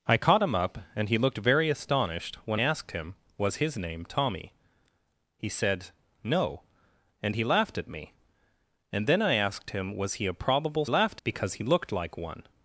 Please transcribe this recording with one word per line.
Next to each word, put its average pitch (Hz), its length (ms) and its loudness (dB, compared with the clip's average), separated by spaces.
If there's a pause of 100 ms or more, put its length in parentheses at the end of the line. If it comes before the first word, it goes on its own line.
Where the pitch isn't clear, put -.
I 117 100 8
caught 208 260 6
him 147 120 2
up, 90 240 0 (160)
and 107 140 0
he 110 100 4
looked 131 180 2
very 139 320 4
astonished 120 760 -2
when 107 140 0
asked 147 320 0
him 85 240 -8 (220)
was 101 180 0
his 151 200 -2
name 85 280 -6
Tommy. 123 480 -2 (840)
He 110 120 -6
said, 98 420 -2 (320)
'No,' 113 400 -2 (600)
and 104 120 -2
he 113 100 -2
laughed 185 340 0
at - 100 -6
me, 78 260 -12 (760)
and 107 160 0
then 170 120 4
I 190 140 2
asked 101 380 0
him 101 240 -4
was 98 180 -4
he 104 120 -4
a 90 80 -2
probable 151 540 0
laughed, 180 380 0
because - 300 -2
he 95 100 -8
looked 160 260 0
like 87 260 -4
one. 82 280 -10 (200)